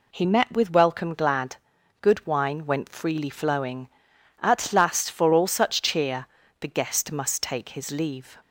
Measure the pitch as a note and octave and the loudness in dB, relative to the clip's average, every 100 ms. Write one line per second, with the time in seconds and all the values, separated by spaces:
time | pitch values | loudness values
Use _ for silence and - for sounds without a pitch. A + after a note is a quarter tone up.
0 | _ - F3+ A3 - A3+ G3+ E3+ E3 - | _ -2 2 2 2 0 4 6 6 2
1 | E3+ D#3+ D3+ C3+ C3 - _ _ _ _ | -6 0 0 0 -4 -10 _ _ _ _
2 | - - - D3 C#3 D3 D3+ C#3 - - | 2 2 0 0 0 -4 -2 -4 -4 -6
3 | E3 D#3+ C#3+ - D#3 C#3+ C3 B2+ B2+ _ | -4 -4 -6 -4 -2 0 -2 -8 -14 _
4 | _ _ _ _ G#3 A#3+ - G3+ F3 - | _ _ _ _ 0 0 2 2 4 0
5 | - - E3 D#3+ F#3 - E3+ - - E3+ | -6 0 4 4 2 0 0 0 -2 -2
6 | C#3 B2+ - _ _ _ D3 D3 B2 - | -2 -4 -10 _ _ _ -6 -4 -2 -4
7 | - D3 C3+ - - B2+ - C#3 C3 C#3+ | -4 -6 -4 -6 -4 -6 -8 -12 -8 -6
8 | D#3+ C3 - - _ | -6 -6 -16 -20 _